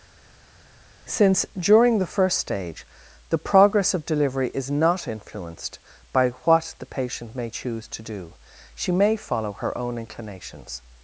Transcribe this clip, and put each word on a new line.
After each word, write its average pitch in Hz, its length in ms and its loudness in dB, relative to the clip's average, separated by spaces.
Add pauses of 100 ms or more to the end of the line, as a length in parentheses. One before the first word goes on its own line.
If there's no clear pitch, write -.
(1080)
Since, 190 360 4 (120)
during 220 420 6
the 185 140 -2
first 185 240 2
stage, 92 480 -6 (440)
the 165 80 0
progress 196 560 4
of 160 120 -4
delivery 135 480 0
is 131 160 -4
not 160 380 0
influenced 101 720 -10 (320)
by 127 200 2 (120)
what 165 360 2
the 143 60 -10
patient 123 480 -6
may 120 160 -6
choose 113 420 -6
to - 120 -10
do, 101 320 -8 (400)
she - 180 -4
may 202 240 4
follow 110 380 -4
her - 240 -4
own 120 220 -4
inclinations. 107 840 -12 (240)